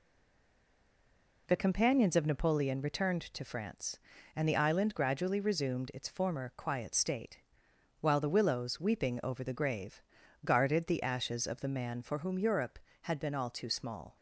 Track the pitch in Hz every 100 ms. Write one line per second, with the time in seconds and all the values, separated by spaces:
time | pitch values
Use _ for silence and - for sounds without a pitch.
0 | _ _ _ _ _ _ _ _ _ _
1 | _ _ _ _ - 180 190 185 233 269
2 | 202 165 151 143 165 151 139 131 147 -
3 | 190 175 - - - 120 104 - - -
4 | - - - - 156 151 151 170 214 -
5 | 131 139 185 202 202 185 135 127 131 -
6 | - - 185 151 123 - - 135 104 -
7 | - 123 - - _ _ _ _ _ _
8 | 160 147 143 190 196 123 123 - 185 226
9 | 131 123 131 127 127 123 143 110 95 -
10 | _ - - _ - 123 135 160 165 175
11 | 131 127 - 120 - 127 135 135 123 120
12 | - 147 175 185 220 190 123 - - _
13 | - 156 151 143 123 - 117 - 123 104
14 | - _